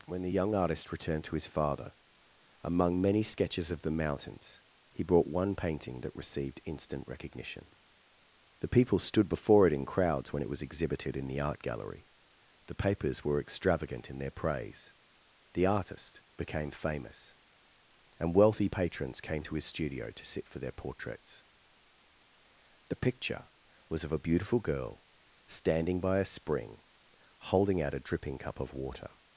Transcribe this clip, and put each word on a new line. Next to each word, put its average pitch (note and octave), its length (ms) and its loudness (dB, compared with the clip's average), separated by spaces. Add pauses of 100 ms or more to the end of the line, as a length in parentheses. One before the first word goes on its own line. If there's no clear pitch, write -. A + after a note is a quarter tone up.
"When F#2 180 -4
the F2+ 80 0
young F#2+ 240 4
artist E2+ 380 2
returned D#2+ 340 -2
to D#2+ 100 -4
his D#2 100 -2
father, - 480 -2 (680)
among F2 400 2
many G2+ 200 4
sketches F2 480 -2
of D#2+ 120 -4
the D#2+ 80 -2
mountains, - 720 -4 (280)
he - 140 -6
brought E2+ 220 6
one F#2 300 0
painting C#2+ 440 -4
that - 160 -8
received C2+ 480 -4
instant C#2+ 420 -6
recognition. - 600 -12 (960)
The - 80 -4
people B2 300 6
stood G2 300 4
before G2+ 380 8
it D#2 80 6
in C#2 120 -2
crowds D#2+ 460 0
when D2 100 -2
it A1+ 80 -4
was C#2+ 120 -4
exhibited C#2+ 540 -4
in C2+ 120 -6
the C2+ 120 -4
art D2 220 -2
gallery; G#1 460 -8 (600)
the - 60 -10
papers - 520 0
were D2 160 2
extravagant D2 680 0
in C2+ 100 -8
their C#2 100 -4
praise; C2 640 -4 (580)
the F2+ 140 2
artist - 560 -2 (160)
became D#2 320 -4
famous; - 680 -6 (800)
and E2+ 160 0
wealthy G#2 360 8
patrons D#2 500 -2
came D#2 240 -4
to D2+ 140 -8
his D2+ 100 -2
studio C2+ 460 -4
to - 140 -14
sit - 220 -4
for - 120 -12
their B1+ 120 -6
portraits. - 720 -10 (1500)
The - 120 -4
picture - 460 -2 (420)
was D#2+ 140 -2
of D2+ 80 -4
a D#2 100 0
beautiful E2+ 380 2
girl, C2+ 460 -4 (420)
standing E2+ 520 2
by F#2+ 200 2
a F#2+ 120 2
spring, A1+ 520 -2 (680)
holding F#2+ 320 4
out C#2+ 140 0
a C2+ 100 -8
dripping C#2+ 320 -4
cup - 220 -10
of C2+ 160 -6
water." C2 340 -8 (260)